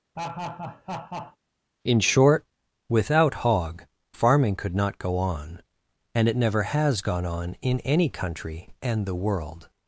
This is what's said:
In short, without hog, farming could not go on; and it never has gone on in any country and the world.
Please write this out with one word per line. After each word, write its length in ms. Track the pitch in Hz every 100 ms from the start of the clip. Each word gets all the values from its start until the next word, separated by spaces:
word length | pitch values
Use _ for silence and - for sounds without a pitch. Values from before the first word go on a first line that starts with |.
| _ - 165 175 170 - - - - 170 - 170 131 _ _ _ _ _
In 160 | 135 117
short, 460 | - 135 135 156 _ _ _ _ _
without 480 | 117 - 156 156 -
hog, 480 | 123 101 82 82 - _ _
farming 440 | - 117 147 117 95
could 180 | 98
not 240 | 92 101 -
go 180 | 92 90
on; 460 | 92 80 73 82 _ _ _ _ _
and 140 | 120 113
it 80 |
never 280 | 120 117 107
has 380 | 101 147 151 110
gone 240 | - 90
on 300 | 87 85 87 -
in 180 | 131 127
any 280 | - 156 156
country 600 | - 90 85 80 80 - -
and 220 | 123 110
the 100 | 95
world. 540 | 90 101 95 76 82 - _